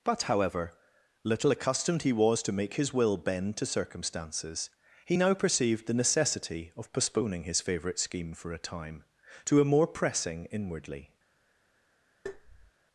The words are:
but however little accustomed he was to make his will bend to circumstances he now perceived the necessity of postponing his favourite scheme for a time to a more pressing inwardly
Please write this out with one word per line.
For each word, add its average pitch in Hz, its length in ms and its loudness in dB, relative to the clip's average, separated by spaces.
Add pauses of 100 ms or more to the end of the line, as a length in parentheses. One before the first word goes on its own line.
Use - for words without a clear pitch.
but 233 200 0
however 90 540 0 (460)
little 113 280 2
accustomed 139 500 0
he 135 100 2
was 113 300 4
to - 100 -2
make 101 220 -2
his 143 220 -2
will 117 200 4
bend 95 400 -2
to - 80 -4
circumstances 82 1080 -6 (340)
he 180 120 0
now 185 180 4
perceived 131 540 2
the 117 80 0
necessity 110 800 0
of - 160 -12
postponing 104 520 0
his 87 180 -2
favourite 90 360 -2
scheme 85 360 -6
for 85 180 -10
a 80 60 -8
time 80 440 -10 (440)
to 147 160 6
a 139 80 4
more 147 160 6
pressing 87 600 -4
inwardly 78 680 -8 (1800)